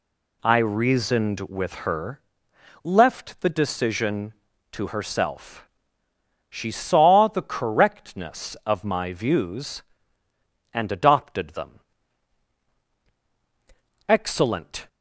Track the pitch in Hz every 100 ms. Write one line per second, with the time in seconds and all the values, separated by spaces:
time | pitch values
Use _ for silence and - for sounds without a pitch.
0 | _ _ _ _ 113 117 113 104 123 131
1 | 110 120 107 101 98 95 90 - - 80
2 | 90 139 _ _ _ _ - - 165 190
3 | 247 - - - 180 156 147 - 120 101
4 | 110 104 104 - _ _ _ - 98 107
5 | 98 - 85 67 - - _ _ _ _
6 | _ _ _ _ _ - 113 - - 165
7 | 160 196 214 202 - - 117 110 208 -
8 | - 98 82 - - - - 101 104 92
9 | 90 90 117 165 90 104 143 - _ _
10 | _ _ _ _ _ _ _ 113 104 95
11 | 147 139 - 101 78 - 69 - _ _
12 | _ _ _ _ _ _ _ _ _ _
13 | _ _ _ _ _ _ _ _ _ _
14 | - 214 - - 135 92 - - - _